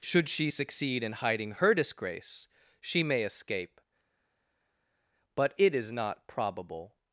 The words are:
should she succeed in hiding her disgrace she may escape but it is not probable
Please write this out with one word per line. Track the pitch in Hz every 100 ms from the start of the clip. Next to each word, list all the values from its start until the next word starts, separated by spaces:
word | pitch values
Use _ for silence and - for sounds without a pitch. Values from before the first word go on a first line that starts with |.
should | - 175 151
she | - 151
succeed | - 139 - 139 123
in | 113
hiding | 107 120 110 107
her | 104 190
disgrace | 196 143 - 92 87 - - - _ _ _
she | - 175
may | 156 131
escape | 101 - - 101 87 _ _ _ _ _ _ _ _ _ _ _ _ _ _ _ _
but | - 139 -
it | 196
is | 139 110
not | 120 107 - -
probable | - 104 90 87 82 92 _ _